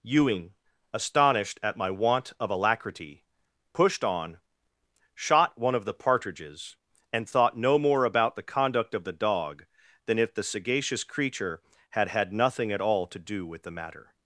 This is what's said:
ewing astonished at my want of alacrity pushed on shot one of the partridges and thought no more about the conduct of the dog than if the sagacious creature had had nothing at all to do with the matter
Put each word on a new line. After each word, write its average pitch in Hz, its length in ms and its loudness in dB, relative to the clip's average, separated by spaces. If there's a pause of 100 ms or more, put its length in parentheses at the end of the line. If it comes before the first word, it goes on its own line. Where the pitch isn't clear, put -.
ewing 113 460 2 (440)
astonished 127 680 2
at 107 160 -4
my 95 140 -2
want 117 480 0
of 110 100 -2
alacrity 95 720 -2 (480)
pushed 185 320 2
on 85 360 -4 (760)
shot - 460 2
one 127 160 0
of 107 100 -2
the 104 80 -4
partridges 82 840 -4 (380)
and 113 160 -4
thought 120 280 4
no 127 200 4
more 143 260 4
about 117 320 2
the 101 80 -10
conduct 127 520 -2
of 95 80 -4
the 90 100 -8
dog 82 520 -2 (420)
than 113 100 2
if 113 160 2
the 104 100 -4
sagacious 123 600 -4
creature 107 580 -6 (300)
had 104 160 0
had 95 260 -2
nothing 117 380 0
at 98 100 -4
all 101 240 0
to - 140 -14
do 95 260 -8
with 82 160 -12
the 87 100 -12
matter 82 440 -14 (100)